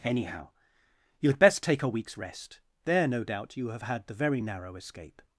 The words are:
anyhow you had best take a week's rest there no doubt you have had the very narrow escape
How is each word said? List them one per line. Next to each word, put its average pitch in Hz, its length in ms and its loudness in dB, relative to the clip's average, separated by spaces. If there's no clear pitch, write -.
anyhow 92 460 -2
you 147 100 4
had 135 100 2
best 151 220 8
take 147 220 0
a 131 60 0
week's 110 280 -4
rest - 420 -12
there 170 220 4
no 120 160 0
doubt 104 340 -6
you 123 100 -4
have 110 160 -8
had 117 240 -6
the 113 60 -12
very 135 280 0
narrow 92 360 -6
escape 82 460 -16